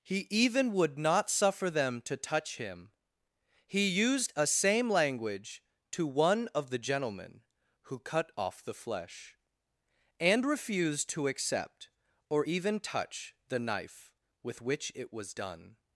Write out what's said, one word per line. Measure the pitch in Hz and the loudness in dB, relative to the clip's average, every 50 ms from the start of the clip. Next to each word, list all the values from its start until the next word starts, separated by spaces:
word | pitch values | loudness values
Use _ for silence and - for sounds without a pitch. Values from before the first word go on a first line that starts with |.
| _ | _
He | - 185 196 - _ | -4 -4 -4 -2 _
even | 208 214 240 254 220 269 269 240 202 | 4 4 4 6 6 2 2 2 4
would | 190 170 151 139 | 4 2 2 2
not | 143 151 156 170 202 208 - | 0 2 4 4 4 2 2
suffer | - - 208 196 190 - 190 180 | 2 4 4 4 4 2 -4 0
them | 156 156 139 127 123 120 | 2 2 0 0 -2 -4
to | - - 139 | -6 -6 -8
touch | - - - 156 156 - - - | -6 -4 -2 -2 -2 -2 -4 -8
him; | - 120 101 90 87 87 104 _ _ _ _ _ _ _ _ _ _ _ _ _ _ _ | -8 -8 -8 -8 -12 -16 -20 _ _ _ _ _ _ _ _ _ _ _ _ _ _ _
he | _ - 196 202 | _ 0 2 2
used | 196 175 190 220 247 269 269 240 - - | 4 4 4 4 4 4 2 0 -2 0
a | 151 151 | 0 2
same | 143 - - - 196 208 233 247 233 | 2 2 2 4 4 4 4 2 2
language | 202 175 156 143 131 117 110 107 101 98 104 - - - _ _ _ _ _ _ | 4 4 4 2 0 -2 -4 -4 -4 -6 -10 -14 -18 -18 _ _ _ _ _ _
to | - - 165 | -4 -4 -4
one | 147 131 143 156 175 208 226 233 - | 0 4 4 4 6 4 2 0 -2
of | - 151 143 127 | -4 -4 -4 -2
the | 123 123 | -6 -4
gentlemen | 113 123 139 139 135 117 101 92 85 87 - 110 _ _ _ _ _ _ _ _ _ | -2 -2 -2 0 -2 -4 -6 -8 -12 -16 -18 -20 _ _ _ _ _ _ _ _ _
who | - 135 120 | -12 -12 -10
cut | _ - 160 160 165 - _ | _ -2 -2 -2 -2 -2 _
off | - 98 92 - - - | -4 -4 -4 -4 -8 -12
the | - 107 | -12 -12
flesh; | - - 117 110 92 85 - - - - - _ _ _ _ _ _ _ _ _ _ _ _ _ _ _ _ _ _ | -10 -6 -6 -6 -6 -6 -10 -14 -18 -18 -20 _ _ _ _ _ _ _ _ _ _ _ _ _ _ _ _ _ _
and | 165 180 208 247 247 | 4 4 4 4 4
refused | 277 302 - - - 208 185 170 156 147 143 - - | 0 -2 -2 -2 -2 0 0 2 0 0 -2 -4 -4
to | - 165 143 | -4 -2 -2
accept, | 135 131 - - - 135 101 80 - _ _ - _ _ _ _ _ _ _ _ _ | -2 -2 -2 -4 -2 -2 -2 -4 -6 _ _ -20 _ _ _ _ _ _ _ _ _
or | 151 151 147 | 0 0 2
even | 151 175 180 170 208 214 208 | 0 -2 -2 0 -2 -2 -2
touch | - - - 120 92 - - - - - _ _ _ _ | -6 -4 -4 -4 -4 -4 -8 -14 -14 -16 _ _ _ _
the | 131 120 | -4 -2
knife | 117 117 104 95 85 85 - - - - _ _ _ _ _ _ - | -2 -2 -4 -4 -6 -10 -16 -20 -20 -20 _ _ _ _ _ _ -10
with | 123 117 - | -10 -10 -6
which | 120 123 143 147 - - - | -2 -4 -2 -2 -4 -10 -10
it | - 123 - | -10 -12 -10
was | - 113 101 - | -10 -10 -10 -10
done. | - - 104 95 87 82 90 98 113 _ _ _ _ | -8 -8 -8 -8 -10 -12 -18 -20 -20 _ _ _ _